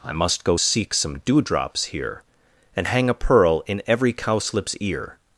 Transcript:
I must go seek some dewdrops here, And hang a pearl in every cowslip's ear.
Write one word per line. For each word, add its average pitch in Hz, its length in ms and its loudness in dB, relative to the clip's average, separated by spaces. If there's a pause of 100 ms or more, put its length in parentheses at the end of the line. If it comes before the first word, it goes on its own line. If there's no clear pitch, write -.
I - 100 -8
must 85 300 0
go 87 140 2
seek - 400 -2
some 69 300 -4
dewdrops 117 600 0
here, 64 380 -8 (520)
And 92 120 -2
hang 123 220 0
a 120 60 0
pearl 85 520 4
in 101 200 -4
every 120 260 2
cowslip's - 640 -2
ear. 82 420 -6 (180)